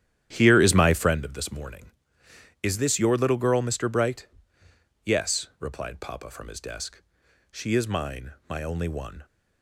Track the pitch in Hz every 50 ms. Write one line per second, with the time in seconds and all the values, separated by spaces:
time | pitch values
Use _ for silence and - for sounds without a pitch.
0 | _ _ _ _ _ _ - - 117 117 117 107 82 95 90 92 82 85 82 -
1 | - 87 80 78 71 - 67 71 - - - 73 71 67 - 50 - - _ _
2 | _ _ _ _ _ _ - - - - _ _ - 101 95 107 139 143 - -
3 | 110 113 123 120 127 127 131 120 123 123 123 123 123 120 117 - - 117 113 120
4 | 117 120 127 - - _ _ - _ _ _ _ - - _ _ _ _ _ _
5 | _ - 107 80 - - - - - _ _ _ - 73 - - 64 60 65 69
6 | - - 60 58 - - - - 55 53 53 53 - 60 58 55 - - - -
7 | _ _ _ _ _ _ _ _ _ _ _ - - 110 110 123 117 107 101 85
8 | 73 71 67 64 62 69 - _ _ _ 80 78 78 80 85 85 85 82 78 71
9 | 67 53 - 76 73 _ _ _ _ _ _ _